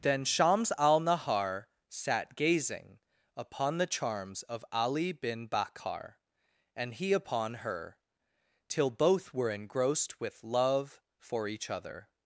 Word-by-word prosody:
Then 135 -1 +2
Shams 195 +11 +5
al 150 +1 +7
Nahar 100 - 0 0.2
sat - - -2
gazing 155 -2 +1 0.4
upon 140 +4 -2
the 180 - +3
charms 95 - -3
of 115 -1 -9
Ali 135 +10 +1
bin 115 -8 -5
Bakkar - - -4 0.6
and 120 0 -5
he 190 +8 +1
upon 120 - -1
her, 115 - -7 0.7
till 145 -4 +2
both 175 - +3
were 125 -3 0
engrossed 125 +8 0
with - - -7
love 130 +4 +1 0.2
for 115 -3 -4
each 105 +1 -6
other. - - -8
130 Hz, 125 wpm, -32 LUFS, 115-160 Hz, 0.7 s, al